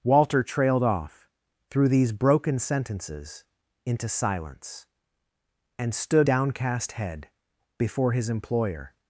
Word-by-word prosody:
Walter 140 Hz, +1 st, +5 dB
trailed 130 Hz, 0 st, +1 dB
off, 100 Hz, -11 st, -2 dB, 0.4 s
through 140 Hz, 0 st, +3 dB
these 130 Hz, -3 st, +4 dB
broken 140 Hz, +6 st, +3 dB
sentences, 100 Hz, -, -5 dB, 0.4 s
into 120 Hz, -2 st, -3 dB
silence: 90 Hz, -10 st, -5 dB, 0.9 s
and 120 Hz, -2 st, -4 dB
stood 150 Hz, +5 st, +3 dB
downcast 130 Hz, -3 st, 0 dB
head, 85 Hz, -10 st, -8 dB, 0.5 s
before 120 Hz, +2 st, 0 dB
his 120 Hz, -2 st, -1 dB
employer. 110 Hz, -, -3 dB
120 Hz, 105 wpm, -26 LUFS, 105-135 Hz, 0.9 s, Walter